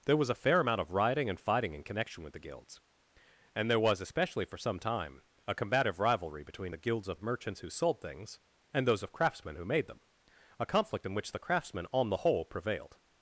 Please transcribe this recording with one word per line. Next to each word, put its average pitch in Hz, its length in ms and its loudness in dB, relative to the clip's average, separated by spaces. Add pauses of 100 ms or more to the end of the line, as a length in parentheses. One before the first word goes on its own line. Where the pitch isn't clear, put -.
There 143 120 6
was 139 140 2
a 117 40 2
fair 160 240 4
amount 117 220 2
of 82 120 -4
rioting 117 360 2
and 90 100 -2
fighting 107 340 0
in 73 100 -10
connection 101 400 -4
with 76 100 -12
the 78 60 -12
Guilds; 67 420 -14 (720)
and 110 160 0
there 117 100 6
was 107 220 4
especially - 440 -2
for - 120 -12
some 95 220 -2
time 82 420 -4 (260)
a 101 60 -4
combative 110 460 0
rivalry 90 440 0
between 90 300 -8
the 85 60 -8
guilds 110 320 -2
of 87 120 -6
merchants 110 380 -6
who 85 100 -12
sold - 300 0
things 76 400 -12 (340)
and 131 140 2
those 107 160 4
of - 80 -10
craftsmen 85 460 -2
who 87 80 -8
made 131 220 0
them, - 120 -16 (580)
a 120 80 0
conflict 196 400 0
in 98 120 -4
which - 160 -4
the - 80 -6
craftsmen - 520 -2
on 123 200 2
the 92 60 2
whole 107 280 2
prevailed. 90 540 -6 (220)